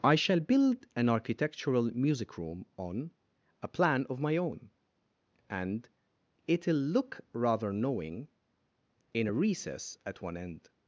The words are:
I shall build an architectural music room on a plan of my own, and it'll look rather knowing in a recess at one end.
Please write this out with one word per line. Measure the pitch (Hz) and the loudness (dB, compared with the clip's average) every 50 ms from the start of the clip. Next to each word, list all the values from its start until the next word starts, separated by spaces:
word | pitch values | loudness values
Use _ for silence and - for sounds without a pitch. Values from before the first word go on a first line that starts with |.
| - | 6
I | 135 151 | 6 4
shall | 156 - - 190 170 | 6 4 2 2 2
build | 156 - 165 269 277 269 247 254 - _ _ | 4 4 4 4 6 4 2 0 -6 _ _
an | 120 120 120 | 2 4 4
architectural | 117 110 - - 113 - 147 151 - - - 143 131 123 117 117 - | 4 2 0 -2 -2 -2 -2 -4 -4 -4 -2 2 2 2 2 2 0
music | 123 131 151 151 120 107 - - | 0 2 2 2 0 -4 -8 -8
room | - 82 80 85 90 - _ _ | -8 -8 -8 -8 -10 -12 _ _
on | - 92 87 90 113 151 165 _ _ _ _ _ _ _ _ _ _ | -8 -8 -6 -6 -6 -8 -8 _ _ _ _ _ _ _ _ _ _
a | - | -12
plan | - - - 185 160 139 127 135 - | -8 -2 0 2 2 2 0 0 -2
of | 131 127 | -4 -4
my | 147 151 156 | -2 0 0
own, | 170 180 156 - - 113 104 _ _ _ _ _ _ _ _ _ _ _ _ _ _ _ | 0 0 -2 -6 -8 -14 -20 _ _ _ _ _ _ _ _ _ _ _ _ _ _ _
and | _ 101 92 92 92 98 113 - - _ _ _ _ _ _ _ _ _ _ _ | _ -4 -4 -2 -2 -4 -4 -6 -12 _ _ _ _ _ _ _ _ _ _ _
it'll | - 165 170 - 175 165 | -2 -2 0 2 0 0
look | 147 135 147 180 262 269 - - - _ _ - | 0 0 2 0 0 0 -2 -10 -16 _ _ -4
rather | 117 120 120 113 104 113 101 | 0 2 2 2 2 0 -2
knowing | 98 104 120 139 135 101 80 80 82 107 143 - _ _ _ _ _ _ _ _ _ _ _ _ _ _ _ _ - | 0 0 0 0 -2 -2 -4 -6 -8 -8 -10 -14 _ _ _ _ _ _ _ _ _ _ _ _ _ _ _ _ -4
in | 117 110 | -2 0
a | 104 101 | 0 0
recess | 127 190 220 185 - - 80 67 - - - - _ _ | 2 2 0 0 -2 -6 -8 -8 -8 -10 -14 -16 _ _
at | 101 95 - | -10 -10 -8
one | 98 87 85 | -8 -6 -6
end. | 87 90 90 82 - _ _ _ _ _ | -6 -8 -8 -10 -12 _ _ _ _ _